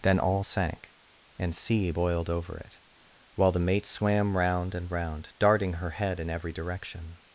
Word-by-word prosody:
Then 95 Hz, 0 st, +4 dB
all 95 Hz, +1 st, +1 dB
sank, -, -, -1 dB, 0.4 s
and 90 Hz, -3 st, -3 dB
sea 100 Hz, -1 st, +2 dB
boiled 85 Hz, 0 st, -1 dB
over 85 Hz, 0 st, -4 dB
it, -, -, -14 dB, 0.6 s
while 95 Hz, -1 st, +4 dB
the 90 Hz, -, -1 dB
mate 95 Hz, +4 st, +1 dB
swam 105 Hz, -1 st, +2 dB
round 90 Hz, 0 st, +1 dB
and 90 Hz, 0 st, -6 dB
round, 80 Hz, -3 st, -5 dB
darting 105 Hz, -3 st, +4 dB
her 85 Hz, 0 st, -5 dB
head 95 Hz, 0 st, -3 dB
in 80 Hz, 0 st, -5 dB
every 85 Hz, 0 st, -5 dB
direction. 85 Hz, 0 st, -8 dB
90 Hz, 170 wpm, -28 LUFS, 85-95 Hz, 0.6 s, Then